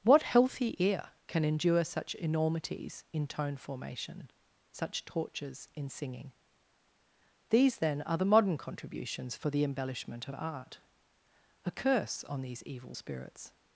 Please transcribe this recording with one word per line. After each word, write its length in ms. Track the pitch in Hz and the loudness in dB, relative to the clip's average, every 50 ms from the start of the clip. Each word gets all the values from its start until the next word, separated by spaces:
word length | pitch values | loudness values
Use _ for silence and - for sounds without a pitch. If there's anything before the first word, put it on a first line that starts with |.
| _ | _
What 200 | 220 277 311 - | 10 8 8 8
healthy 520 | - - 247 254 254 - - 247 226 - - 180 | 6 6 6 6 6 2 -2 -2 -2 2 2 2
ear 260 | 196 202 - - - _ _ _ | 2 2 0 -4 -10 _ _ _
can 180 | - - 165 156 | -2 2 2 4
endure 380 | 151 156 151 - 175 170 170 160 | 4 2 4 4 4 4 4 2
such 320 | - - - - - - | 2 -2 -4 -4 -4 -6
enormities 880 | - 175 156 156 160 160 160 165 165 - - - - - - - - - _ - | -4 0 0 2 2 2 2 2 0 -2 -4 -6 -6 -6 -10 -10 -14 -16 _ -4
in 140 | 156 147 | -2 -2
tone 280 | 139 - - 147 143 143 | -2 -2 -2 -2 -2 -2
formation, 760 | 135 - - 139 127 135 139 135 - - - - - 135 - _ _ _ _ _ _ _ _ | -6 -8 -8 -8 -6 -6 -8 -8 -8 -10 -10 -10 -12 -14 -16 _ _ _ _ _ _ _ _
such 340 | - - 165 - - - - | -6 -6 -6 -4 -4 -8 -8
tortures 640 | - - 170 160 - - - 151 139 131 - - _ _ | -2 -2 -2 -2 -2 -6 -8 -8 -8 -10 -12 -16 _ _
in 140 | 156 143 135 | -8 -8 -6
singing? 440 | - - 143 127 127 123 123 135 - _ _ _ _ _ _ _ _ _ _ _ _ _ _ _ _ _ _ _ _ _ _ _ | -6 -6 -6 -6 -6 -8 -12 -14 -16 _ _ _ _ _ _ _ _ _ _ _ _ _ _ _ _ _ _ _ _ _ _ _
These, 260 | - 240 269 269 - | 4 6 6 4 4
then, 240 | - 160 156 147 143 147 | 2 0 0 0 -2 0
are 140 | - 165 | 0 0
the 80 | 156 185 | 2 4
modern 320 | 196 208 220 208 196 165 | 6 6 6 6 4 0
contributions 760 | 139 - - 120 - - - - - 120 - - - 131 123 - | -2 -4 -8 -8 -8 -10 -8 -6 -6 -6 -6 -6 -8 -8 -8 -8
for 160 | - - 151 | -4 -2 0
the 120 | 139 143 147 | 2 2 0
embellishment 640 | 139 135 135 131 131 127 - - - 120 120 - | 0 0 -4 -4 -4 -6 -6 -8 -8 -10 -8 -8
of 80 | - 143 | -8 -6
art! 460 | - 156 160 156 135 - - - - _ _ _ _ _ _ _ _ _ _ _ _ _ _ _ _ _ | -6 -6 -6 -6 -8 -12 -14 -18 -20 _ _ _ _ _ _ _ _ _ _ _ _ _ _ _ _ _
A 60 | 175 | -6
curse 520 | - - - 262 269 214 131 - - - - | -6 0 2 2 2 2 2 -2 -6 -10 -6
on 200 | - 147 135 131 | -6 -4 -4 -4
these 200 | 127 123 - - | -6 -8 -8 -8
evil 320 | - 135 123 127 - | -10 -10 -10 -10 -12
spirits! 600 | - - - - 135 127 - - _ - - - _ _ _ _ _ | -12 -10 -8 -8 -8 -8 -8 -12 _ -16 -18 -18 _ _ _ _ _